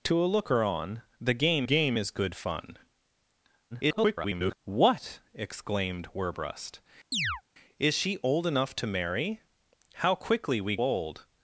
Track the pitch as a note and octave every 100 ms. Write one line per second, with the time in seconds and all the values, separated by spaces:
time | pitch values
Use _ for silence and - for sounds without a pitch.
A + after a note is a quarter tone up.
0 | - E3+ F3+ G#3 - A#2+ G#2+ E2 E2+ A2+
1 | - _ A#2+ A#2+ D#3 D#3+ B2 D3 D3+ A2+
2 | G2 - F#2+ E2+ F#2 E2 - F2+ _ _
3 | _ _ _ _ _ _ _ A#2+ C#3 D3+
4 | A3 G#3 F2+ F2+ F#2 - - G2+ G3 -
5 | - - _ - G#2+ - - G2+ F#2 F2+
6 | E2+ G2 F#2 E2+ D2 - - - _ -
7 | - - C6+ B5+ _ - - _ D3+ -
8 | F#3+ G3 B2+ D3+ E3+ C3+ C3+ - A2+ F#2+
9 | F2 F#2+ F3 A3 _ _ _ _ _ -
10 | F3+ F#3+ - A3+ - A#2 G2 G2+ B2+ G#2
11 | D#2+ D#2+ _ _